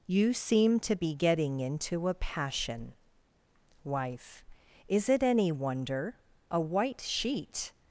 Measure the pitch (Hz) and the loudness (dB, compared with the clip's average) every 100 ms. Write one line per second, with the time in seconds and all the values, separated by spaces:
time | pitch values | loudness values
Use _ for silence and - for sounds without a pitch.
0 | - 185 220 247 - 220 220 233 - 202 | 0 2 4 2 4 6 6 4 0 -2
1 | 160 143 170 165 147 135 131 151 - 175 | -2 2 2 4 0 -2 -4 -4 -4 -2
2 | 180 180 - - 139 - - 117 120 - | -2 -2 -4 -2 -4 -4 -6 -8 -10 -16
3 | _ _ _ _ _ _ _ _ 143 139 | _ _ _ _ _ _ _ _ -6 -4
4 | 131 123 - - - - _ - - 202 | -4 -8 -14 -16 -18 -20 _ -20 0 2
5 | 208 262 254 240 185 147 135 131 131 135 | 4 4 4 4 2 0 -2 -2 -4 -4
6 | 170 - _ _ _ 170 156 185 254 240 | -6 -10 _ _ _ -2 0 0 -2 -4
7 | - - 233 277 - - - _ _ | -6 -4 -2 -4 -6 -8 -10 _ _